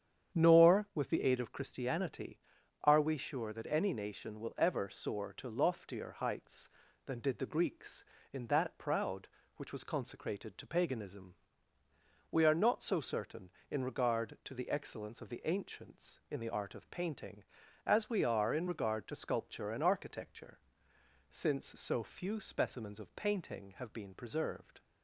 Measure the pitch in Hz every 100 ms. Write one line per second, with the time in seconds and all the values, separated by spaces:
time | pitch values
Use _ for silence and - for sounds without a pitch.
0 | _ _ _ 165 165 165 165 196 208 160
1 | 139 170 135 123 117 - 131 - 123 160
2 | 180 - 110 - _ _ _ _ - 151
3 | 147 156 - 131 110 107 110 156 196 117
4 | 104 104 110 107 113 - 175 135 101 -
5 | - 104 101 - 123 113 160 170 - 117
6 | 98 - 127 107 _ - - _ _ _
7 | - 117 135 120 123 156 170 - - -
8 | - - - 135 117 147 175 _ - 170
9 | 160 95 - _ _ - 139 139 - 147
10 | 123 - - 104 110 - 117 170 165 117
11 | 98 98 95 - _ _ _ _ _ _
12 | _ _ _ 170 160 160 220 - - 175
13 | - 120 104 104 92 - _ 143 131 117
14 | 120 113 113 - - 120 - 147 - 113
15 | 107 113 104 120 - 190 - - 104 -
16 | - - _ 131 113 104 101 107 - -
17 | 175 143 98 101 - - - - - 214
18 | - 220 135 113 107 147 180 165 117 110
19 | - - - 123 - - 104 117 165 196
20 | - - - - - - _ _ _ _
21 | _ _ _ - 160 135 - - - 131
22 | 110 - 180 214 - - 123 - 107 104
23 | 101 - 208 202 - 98 98 - 120 113
24 | 98 92 117 151 131 92 - - _ _